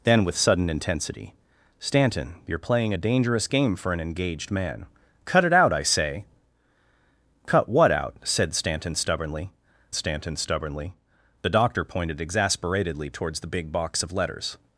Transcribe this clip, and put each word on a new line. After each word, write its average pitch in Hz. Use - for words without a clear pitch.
Then 113
with 87
sudden 90
intensity, 76
"Stanton, 117
you're 85
playing 113
a 92
dangerous 120
game 135
for 92
an 85
engaged 82
man. 82
Cut 180
it 165
out, 170
I 73
say!" 78
"Cut -
what 127
out?" 71
said 80
Stanton 80
stubbornly 78
Stanton 78
stubbornly. 78
The 98
Doctor 107
pointed 82
exasperatedly 87
towards 80
the 85
big 80
box 82
of 85
letters. -